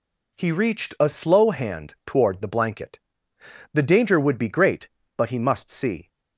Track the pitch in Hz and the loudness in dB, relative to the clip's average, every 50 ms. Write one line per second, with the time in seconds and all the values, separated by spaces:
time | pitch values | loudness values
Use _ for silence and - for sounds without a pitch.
0 | _ _ _ _ _ _ _ - - 170 160 170 220 233 214 - - - - _ | _ _ _ _ _ _ _ -6 -4 -2 0 0 0 -2 -2 -4 -8 -12 0 _
1 | 147 151 - - - 165 175 202 220 226 175 131 127 107 90 78 76 73 - _ | 0 0 0 -4 2 4 6 6 6 4 2 -4 -6 -6 -6 -8 -12 -16 -18 _
2 | _ - - 139 120 101 92 95 107 95 110 117 113 113 104 - - - - _ | _ -2 0 2 2 2 0 -4 -10 -6 -2 -2 -2 -2 -4 -10 -14 -16 -16 _
3 | _ _ _ _ _ _ _ _ - - - - - _ - 151 143 123 175 220 | _ _ _ _ _ _ _ _ -20 -20 -20 -20 -20 _ -2 -2 2 4 4 2
4 | 247 196 190 160 139 147 135 107 120 104 - 156 190 165 92 - - _ _ _ | 4 2 2 2 2 0 0 0 -4 -4 0 2 2 2 2 -2 -10 _ _ _
5 | _ _ _ - 120 110 127 120 117 139 123 - - - - - - 123 90 80 | _ _ _ -4 -2 -2 -2 -2 0 -2 -2 -2 -6 -14 -8 -4 -4 -4 -4 -6
6 | - _ _ _ _ _ _ | -12 _ _ _ _ _ _